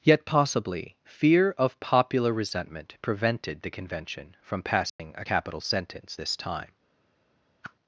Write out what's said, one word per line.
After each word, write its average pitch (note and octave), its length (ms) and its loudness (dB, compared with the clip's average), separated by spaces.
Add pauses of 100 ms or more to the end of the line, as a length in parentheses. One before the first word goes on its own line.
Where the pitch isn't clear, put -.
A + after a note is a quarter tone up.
Yet D3+ 220 6
possibly A#2+ 760 0
fear F3 560 4
of C3 200 0
popular B2 540 2
resentment E2+ 680 -6
prevented A2 580 -2
the - 80 -8
Convention E2 720 -10
from F#2+ 220 -6
passing F2 520 -2
a G#2 100 -12
capital F2 400 -2
sentence - 540 -6
this - 220 -6
time. D#2+ 400 -8 (1120)